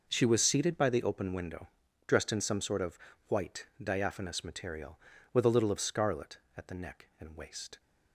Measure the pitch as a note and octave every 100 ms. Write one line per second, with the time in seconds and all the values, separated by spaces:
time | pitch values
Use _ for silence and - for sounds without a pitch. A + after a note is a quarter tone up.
0 | _ - A#2+ A2+ - C#3+ E3 E3 C3+ A#2+
1 | G2+ - F#2+ F#2 F2 - - _ _ _
2 | - A#2 - A2 - G2+ - G2+ F2+ -
3 | - - _ A2 F2 - - _ G#2 F#2+
4 | G2 - F#2 - E2+ - F#2 D#2 C#2+ D#2
5 | - - _ B2+ A#2 A#2 G#2+ G2 - -
6 | G#2+ D2 - - _ - - F2+ F2 -
7 | - _ D#2+ D#2+ D2 - - - _ _
8 | _